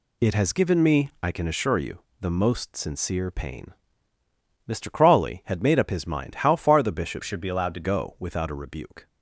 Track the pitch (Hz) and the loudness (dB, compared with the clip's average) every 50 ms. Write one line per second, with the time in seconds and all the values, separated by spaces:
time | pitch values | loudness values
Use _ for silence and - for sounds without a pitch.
0 | _ _ _ _ 120 110 - 104 101 87 - 185 185 165 180 170 160 160 151 143 | _ _ _ _ 0 2 2 2 0 0 2 0 2 4 4 4 6 6 4 4
1 | 143 143 _ _ - 87 - - 85 82 80 - - 135 123 90 71 58 - - | 2 0 _ _ -6 -4 -2 -2 -4 -2 -2 -2 0 0 0 0 0 -4 -8 -14
2 | _ _ _ _ 101 90 85 90 101 120 120 - - _ _ - - 85 73 - | _ _ _ _ -4 -2 0 2 2 2 2 0 -6 _ _ -8 -6 -6 -6 -6
3 | - - 95 92 90 92 - - - 69 64 - - - - _ _ _ _ _ | -4 -4 -2 -2 -4 -2 -4 -4 -4 -4 -8 -12 -14 -16 -18 _ _ _ _ _
4 | _ _ _ _ _ _ _ _ _ _ _ _ _ - 113 - - - - - | _ _ _ _ _ _ _ _ _ _ _ _ _ -8 -8 -6 -6 -10 2 6
5 | 151 170 165 135 78 58 58 - _ - 98 82 92 135 160 139 104 - 101 82 | 8 8 8 6 4 -2 -6 -10 _ -6 -4 0 2 2 2 2 2 0 -4 -6
6 | 76 85 78 69 67 - - - - 139 165 156 - 151 151 151 123 110 82 85 | -4 -4 -6 -6 -6 -8 -8 0 2 2 2 2 4 4 4 4 4 0 -4 -4
7 | 82 - - - - - 104 85 87 92 90 92 90 90 85 90 80 95 101 87 | -6 -6 -6 -10 -8 -8 -8 -6 -6 -4 -2 -2 -2 -4 -6 -4 -4 -2 -2 -2
8 | 57 50 - _ 92 85 - 85 80 80 76 71 71 67 - 80 - - - - | -4 -6 -10 _ -10 -6 -4 -4 -4 -4 -6 -8 -10 -10 -10 -12 -12 -12 -16 -20
9 | - _ _ _ | -20 _ _ _